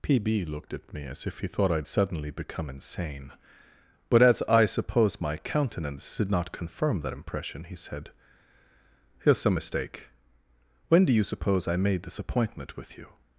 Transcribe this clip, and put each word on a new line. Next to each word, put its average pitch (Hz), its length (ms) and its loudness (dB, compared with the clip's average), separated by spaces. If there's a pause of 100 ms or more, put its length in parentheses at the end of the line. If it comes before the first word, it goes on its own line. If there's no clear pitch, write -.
"P. 139 160 2
B. 107 280 0
looked 76 280 -8
at - 200 -10
me 73 100 -6
as 67 240 -6
if - 140 -6
he 95 60 -4
thought 95 240 2
I'd 78 160 0
suddenly 82 440 0
become 78 400 -6
insane; 69 640 -6 (760)
but 120 140 6
as 123 220 6
I 113 220 6
suppose - 540 2
my 76 160 -2
countenance 80 840 -4
did 101 120 0
not 90 220 0
confirm 92 500 -2
that 69 120 -4
impression, 76 540 -8
he 87 100 -10
said, - 360 -10 (1080)
'Here's - 200 4
some 98 160 2
mistake; - 560 -4 (800)
when 180 160 6
do 139 80 4
you 110 100 6
suppose 98 440 0
I 87 100 0
made 95 260 0
this - 160 -8
appointment - 580 -4
with - 200 -14
you?' - 160 -16 (260)